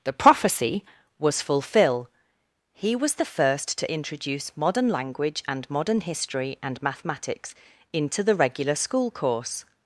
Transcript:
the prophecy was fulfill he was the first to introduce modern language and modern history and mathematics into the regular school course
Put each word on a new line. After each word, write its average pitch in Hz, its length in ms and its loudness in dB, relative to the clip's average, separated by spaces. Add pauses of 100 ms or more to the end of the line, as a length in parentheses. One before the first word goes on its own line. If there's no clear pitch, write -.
the 135 100 -4
prophecy 196 680 4 (360)
was 147 220 0
fulfill 139 680 2 (640)
he 220 220 -2
was 285 200 -2
the 320 100 -2
first - 540 0
to - 140 -4
introduce 147 640 -6
modern 185 340 2
language 143 580 -4
and 135 240 -6
modern 185 300 0
history 135 600 -6
and 131 220 -6
mathematics - 720 -6 (380)
into 156 300 0
the 208 120 4
regular 143 400 2
school 254 360 -2
course 120 540 -4 (200)